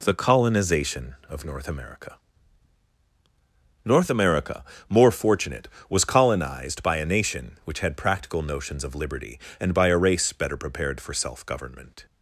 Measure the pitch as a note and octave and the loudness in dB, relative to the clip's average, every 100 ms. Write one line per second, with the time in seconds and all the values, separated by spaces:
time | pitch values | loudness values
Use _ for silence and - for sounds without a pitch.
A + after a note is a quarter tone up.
0 | - F#2+ - C3 A#2+ G#2+ F#2 D#2+ C#2+ - | 0 0 4 4 4 2 2 0 0 -8
1 | B1+ - - D2+ D#2+ C#2 - C#2+ A#1 - | -12 -16 -14 -12 -10 -10 -8 -10 -10 -16
2 | - - _ _ _ _ _ _ _ _ | -18 -20 _ _ _ _ _ _ _ _
3 | _ _ _ _ _ _ _ _ - C#3+ | _ _ _ _ _ _ _ _ 4 4
4 | F3+ A#2+ F#2+ D#2 - - - - - G#2+ | 4 2 4 2 -2 -12 -14 -20 2 8
5 | B2 - G#2+ G2+ - B1 - - - F#2+ | 8 6 0 0 -2 -10 -16 -20 -2 0
6 | - C3 B2+ G2 C#2 C2 C2 - F2 D#2+ | 4 4 6 4 -2 -8 -10 -4 -2 -2
7 | D#2 G2+ G2+ - B1 - - - E2 D2+ | -2 -2 -2 -6 -12 -16 -12 -4 -4 -2
8 | G2 F#2+ - E2+ D2+ C#2+ - C#2+ C#2+ C#2+ | -2 -2 -4 -6 -4 -6 -8 -10 -8 -8
9 | C#2+ C2+ G#1+ - - - F2+ F2+ F#2 F2 | -8 -8 -12 -16 -20 -6 -2 2 4 4
10 | F#2 F2 - - D2 C#2 D2 - C#2+ B1+ | 4 2 -2 -4 -6 -6 -8 -6 -8 -8
11 | - - - A#1+ - C2 B1+ B1+ - - | -8 -8 -8 -10 -12 -10 -10 -16 -20 -20
12 | - _ | -20 _